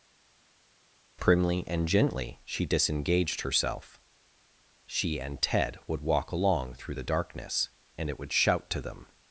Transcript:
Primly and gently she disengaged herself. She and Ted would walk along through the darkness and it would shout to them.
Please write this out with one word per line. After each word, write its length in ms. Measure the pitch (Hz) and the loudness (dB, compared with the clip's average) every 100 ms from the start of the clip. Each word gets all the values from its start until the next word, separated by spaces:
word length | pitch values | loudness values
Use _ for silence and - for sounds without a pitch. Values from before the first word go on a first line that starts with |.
| _ _ _ _ _ _ _ _ _ _ _ - | _ _ _ _ _ _ _ _ _ _ _ 2
Primly 460 | - 90 87 90 - | 6 6 4 0 0
and 180 | 85 82 | 0 4
gently 540 | 98 131 65 60 - - | 4 4 0 -6 -10 -10
she 180 | - | -4
disengaged 800 | 82 80 - 76 73 87 87 - | 0 2 2 0 2 2 2 -4
herself. 580 | - - 62 53 - - _ _ _ _ _ _ _ _ - | -4 -2 -2 -6 -12 -20 _ _ _ _ _ _ _ _ -8
She 340 | - 87 73 | -4 -2 -2
and 220 | 67 71 | -4 -4
Ted 360 | - 107 62 - - | 0 2 0 -4 -6
would 120 | 78 | -4
walk 300 | 76 73 - | 2 0 2
along 440 | 85 98 82 64 | 0 2 2 -2
through 200 | - - | -8 -8
the 100 | 67 | -6
darkness 680 | 64 80 - 69 55 - - _ _ - | -2 -2 -2 -10 -6 -4 -4 _ _ -6
and 140 | 78 | -4
it 80 | 65 | -4
would 120 | 73 | -4
shout 380 | - - 90 - | 0 2 2 -2
to 120 | 73 | -6
them. 260 | 62 50 - _ _ | -6 -10 -18 _ _